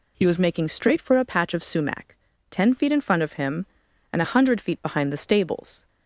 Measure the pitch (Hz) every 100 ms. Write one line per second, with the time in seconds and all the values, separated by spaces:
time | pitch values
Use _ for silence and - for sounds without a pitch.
0 | _ _ 180 170 180 170 156 - - 320
1 | - 254 254 180 170 170 - 170 147 -
2 | - _ _ _ _ - 208 254 285 294
3 | - 175 156 - 139 160 190 _ _ _
4 | _ 170 165 247 262 226 - 165 151 156
5 | 143 147 - 208 165 - - - _ _